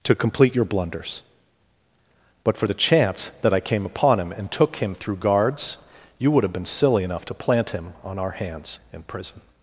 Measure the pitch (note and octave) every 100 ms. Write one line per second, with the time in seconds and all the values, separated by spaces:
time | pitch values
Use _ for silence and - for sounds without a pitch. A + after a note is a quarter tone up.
0 | - A#2 A2+ - C3 B2 G2+ G2 F2 E2
1 | - - _ _ _ _ _ _ _ _
2 | _ _ _ _ - - G2+ G2 - E3
3 | G#2 F#2 - - A2+ F#2+ - A2 F#2+ -
4 | C#3+ G#2+ F2 F2 G2 - D3+ - G#2+ F#2
5 | - F#2+ G#2 G2+ A2+ C#3+ - - - -
6 | - _ C3+ D3 G2 F2+ F2+ - C#3+ A2
7 | F2+ F2 - - - A#2+ G#2+ F2 E2+ -
8 | F#2 F#2+ F#2+ F#2 F#2 D#2+ - - _ E2
9 | D#2+ G2 - - _ _